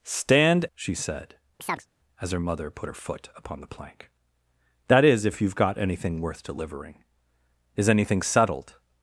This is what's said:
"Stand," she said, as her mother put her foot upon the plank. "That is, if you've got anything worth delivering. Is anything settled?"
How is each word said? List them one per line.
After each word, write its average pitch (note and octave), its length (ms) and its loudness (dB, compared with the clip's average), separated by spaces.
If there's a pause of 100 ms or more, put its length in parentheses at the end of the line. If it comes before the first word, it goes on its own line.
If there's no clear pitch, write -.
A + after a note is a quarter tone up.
"Stand," D#3+ 720 4
she - 200 -6
said, - 420 -10 (840)
as F2 120 -6
her F2 80 -2
mother D#2+ 300 -4
put - 180 -10
her - 60 -12
foot - 420 -10
upon C#2+ 240 -12
the C2+ 60 -16
plank. - 440 -18 (800)
"That C3 160 6
is, A#2 200 6
if G2+ 160 0
you've F#2+ 140 0
got G2 240 0
anything F2 420 -2
worth D#2+ 220 -6
delivering. D2+ 640 -12 (720)
Is G#2 120 2
anything G#2 320 4
settled?" - 580 0 (240)